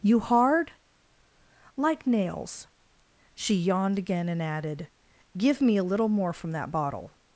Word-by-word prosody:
"You 225 +3 +6
hard?" 250 +8 +4 1.1
"Like 305 0 0
nails." 210 -7 -2 0.7
She 220 - 0
yawned 195 +1 +1
again 180 -3 -3
and 170 -1 -3
added, 155 0 -5 0.5
"Give 270 +7 +2
me 230 -6 +5
a 195 - +2
little 200 +5 +1
more 195 -5 0
from 165 -1 -9
that 160 -2 -6
bottle." 150 -3 -4
195 Hz, 140 wpm, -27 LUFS, 170-235 Hz, 1.1 s, You